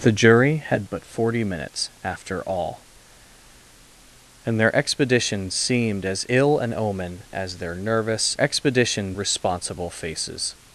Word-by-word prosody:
The 120 - +6
jury 120 +8 +6
had 105 -2 0
but - - -7
forty 115 0 -1
minutes 90 - -4 0.2
after - - -6
all; - - -5 1.6
and 115 -1 -1
their 110 0 +4
expedition 125 -8 +2
seemed 110 -2 0
as 95 0 -2
ill 140 +4 +5
an 115 -2 -3
omen 95 -3 -5
as 95 -1 -6
their 85 -1 -8
nervous 110 +3 0
expedition 125 -8 +2
responsible 90 -2 -2
faces. 80 -2 -5
110 Hz, 125 wpm, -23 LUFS, 95-120 Hz, 1.6 s, The